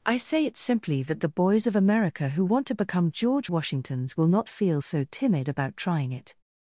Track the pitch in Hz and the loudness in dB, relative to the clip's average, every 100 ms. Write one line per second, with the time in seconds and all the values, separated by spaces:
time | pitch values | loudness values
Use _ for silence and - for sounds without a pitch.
0 | - 240 - 311 294 - - 233 - 139 | 0 0 2 2 2 2 2 0 0 -2
1 | 131 156 165 - 180 214 226 208 196 220 | -2 -2 -2 0 2 2 2 2 4 4
2 | 190 - 139 147 185 240 - 226 196 180 | 0 -2 -4 0 0 0 0 -4 -2 0
3 | 170 - 233 277 - 170 - 135 127 127 | 0 0 0 0 0 -4 -2 -6 -4 -6
4 | 127 - 160 196 - - 196 151 - 156 | -4 2 4 2 0 -2 0 0 0 -2
5 | 135 - 269 160 131 139 135 - 185 165 | -4 -2 0 2 0 -4 -4 -4 -2 -2
6 | 127 127 - - _ _ | -2 -6 -12 -20 _ _